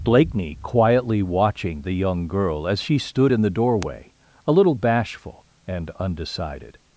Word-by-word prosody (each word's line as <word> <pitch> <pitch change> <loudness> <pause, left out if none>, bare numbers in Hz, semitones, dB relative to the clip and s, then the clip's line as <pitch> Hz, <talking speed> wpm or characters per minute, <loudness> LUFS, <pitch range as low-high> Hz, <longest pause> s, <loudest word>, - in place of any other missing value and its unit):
Blakeney 115 - +3
quietly 115 -2 +3
watching 90 -3 -1
the 90 - -6
young 90 -2 -2
girl 90 -5 -2
as 100 -1 0
she 150 - +1
stood 135 0 +2
in 120 -4 +3
the 105 - +2
doorway, 115 -3 -2 0.3
a - - +5
little 180 -1 +6
bashful 120 -4 -2 0.2
and 85 -3 -7
undecided. 90 -3 -7
105 Hz, 145 wpm, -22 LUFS, 90-120 Hz, 0.3 s, little